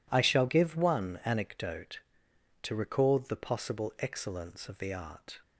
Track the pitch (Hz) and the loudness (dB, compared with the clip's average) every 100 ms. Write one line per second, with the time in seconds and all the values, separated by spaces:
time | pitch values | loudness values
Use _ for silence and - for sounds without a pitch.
0 | _ 127 123 135 131 160 170 156 175 139 | _ 2 4 4 6 6 4 2 2 2
1 | 92 87 117 113 98 - 92 82 87 - | -2 -4 -2 -2 -2 -6 -8 -8 -12 -16
2 | _ _ _ _ _ _ - 110 107 - | _ _ _ _ _ _ -6 -4 -2 2
3 | 135 139 127 113 - 117 - 110 110 - | 4 4 0 -8 -2 -4 -2 -4 -4 -4
4 | 135 - - 90 85 - - 95 95 92 | -6 -6 -8 -6 -8 -12 -14 -8 -6 -6
5 | 80 76 - - _ | -10 -14 -18 -20 _